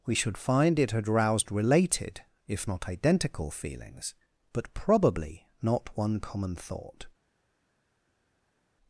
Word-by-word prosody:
We 115 - -1
should 110 -3 0
find 150 +5 +3
it 135 -5 +3
had 110 -1 -2
roused 110 -1 +3
related, 140 - +3 0.3
if - - -4
not 90 -2 -6
identical, 145 - +1
feelings, 70 -5 -9 0.4
but - - -6
probably 80 +1 +1
not 115 +2 -2
one 105 0 -1
common 95 -1 -6
thought. 85 - -12
110 Hz, 115 wpm, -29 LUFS, 95-130 Hz, 0.4 s, find